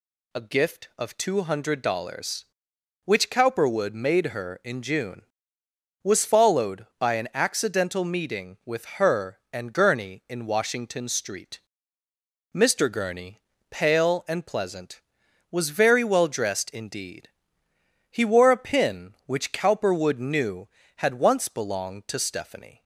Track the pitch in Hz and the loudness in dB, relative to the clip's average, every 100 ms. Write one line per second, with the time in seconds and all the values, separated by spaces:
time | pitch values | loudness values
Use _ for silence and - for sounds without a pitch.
0 | _ _ _ 123 110 135 160 - - - | _ _ _ -12 -2 0 0 -2 -20 -10
1 | 117 - - 196 165 147 143 147 120 90 | -10 -6 -2 -2 -2 -4 -2 -2 -2 -2
2 | 87 - - - - _ _ _ _ _ | -6 -10 -8 -10 -12 _ _ _ _ _
3 | - 208 - 247 262 262 139 110 104 107 | 0 0 2 2 2 4 2 2 -4 -4
4 | 131 175 156 104 90 92 120 127 120 156 | 0 0 0 -6 -8 -10 -10 -10 -2 -2
5 | 104 90 _ _ _ _ _ _ _ _ | -2 -10 _ _ _ _ _ _ _ _
6 | 190 214 - 220 226 156 104 95 110 _ | 0 2 4 6 6 4 0 -6 -16 _
7 | 120 113 117 131 175 - 220 185 180 196 | 0 0 -4 -2 -2 -2 -2 0 -2 -2
8 | 180 180 147 107 92 92 - 117 - - | -2 -4 -4 -6 -8 -16 -10 -10 -10 2
9 | 190 113 95 - _ 120 120 139 202 135 | 2 4 -2 -12 _ -10 -6 2 2 2
10 | 98 95 _ 120 110 107 - 131 117 131 | -4 -14 _ -10 -2 -2 -2 -6 -8 -8
11 | 123 - - 92 - - _ _ _ _ | -6 -6 -6 -12 -14 -18 _ _ _ _
12 | _ _ _ _ _ 165 247 - 139 107 | _ _ _ _ _ 2 2 4 0 0
13 | 92 90 90 104 _ _ _ - 156 160 | -6 -8 -12 -18 _ _ _ 0 2 4
14 | 165 175 - 170 - 117 92 92 90 - | 4 0 -4 -8 -4 -6 -6 -10 -16 -20
15 | _ _ _ _ _ 175 151 151 220 240 | _ _ _ _ _ -4 -4 4 4 6
16 | 233 185 165 131 110 98 - 113 110 104 | 4 2 2 0 -2 -2 -6 -8 -10 -10
17 | 92 - - _ _ _ _ _ _ _ | -10 -14 -20 _ _ _ _ _ _ _
18 | _ - 226 226 254 254 - 277 151 92 | _ -2 4 6 6 4 2 2 2 -2
19 | 90 _ - 139 - - 190 214 202 175 | -14 _ -6 -4 -4 0 2 4 2 2
20 | 156 127 131 151 113 90 98 _ _ - | 2 0 -2 0 -2 -4 -14 _ _ -2
21 | 147 123 180 262 - - 104 98 92 101 | -2 4 4 4 -2 -4 -4 -4 -6 -10
22 | - 131 - 95 - 69 55 - | -8 -4 -4 -4 -10 -16 -20 -20